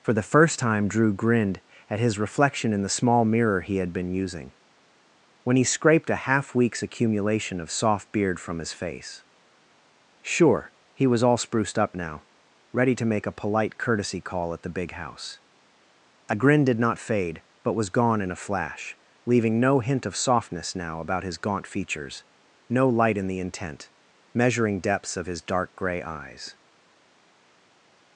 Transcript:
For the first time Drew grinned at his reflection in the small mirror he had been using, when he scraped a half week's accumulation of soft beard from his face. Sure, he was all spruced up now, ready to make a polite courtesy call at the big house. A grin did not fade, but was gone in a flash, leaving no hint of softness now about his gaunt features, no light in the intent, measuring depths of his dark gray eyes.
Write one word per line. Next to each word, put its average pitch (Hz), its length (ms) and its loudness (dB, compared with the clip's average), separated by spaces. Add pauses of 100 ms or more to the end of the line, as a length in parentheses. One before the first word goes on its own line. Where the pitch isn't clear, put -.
For 127 120 0
the 104 100 2
first 156 360 4
time 107 300 2
Drew 107 260 4
grinned 107 480 0 (280)
at 104 100 -2
his 117 180 2
reflection 120 540 0
in 101 120 0
the 95 60 -2
small 120 360 2
mirror 110 360 2
he 98 160 -2
had 90 140 -2
been 90 180 -4
using, 87 440 -6 (880)
when 123 140 4
he 131 60 4
scraped - 460 4
a 107 60 0
half 131 400 -2
week's 123 260 2
accumulation 107 800 -2
of 80 100 -10
soft 107 420 0
beard 95 280 0
from 85 200 -8
his 78 120 -8
face. - 540 -12 (960)
Sure, 117 520 2 (200)
he 135 120 2
was 120 180 4
all 123 140 4
spruced - 400 -2
up 107 180 0
now, 80 280 -8 (480)
ready 127 240 2
to 120 100 -4
make 107 200 0
a 101 60 -2
polite 107 460 -2
courtesy 101 440 -2
call 87 320 -6
at 82 100 -10
the 90 60 -8
big 85 220 -6
house. - 480 -14 (880)
A 113 60 0
grin 143 280 6
did 123 160 2
not 117 200 0
fade, 90 420 -4 (220)
but 113 100 0
was 104 160 -2
gone 117 320 2
in 92 100 -4
a 87 40 -6
flash, - 600 -6 (280)
leaving 113 340 4
no 135 200 4
hint 123 260 -2
of 101 100 -6
softness 110 600 -2
now 82 260 -8
about 87 220 -4
his 90 140 -6
gaunt 98 300 -4
features, 80 560 -8 (460)
no 131 180 2
light 113 300 2
in 98 100 -2
the 92 120 -4
intent, 87 500 -10 (440)
measuring 113 460 2
depths 98 380 -2
of 90 80 -4
his 87 160 -6
dark 92 340 -4
gray 90 260 -4
eyes. 71 540 -12 (1600)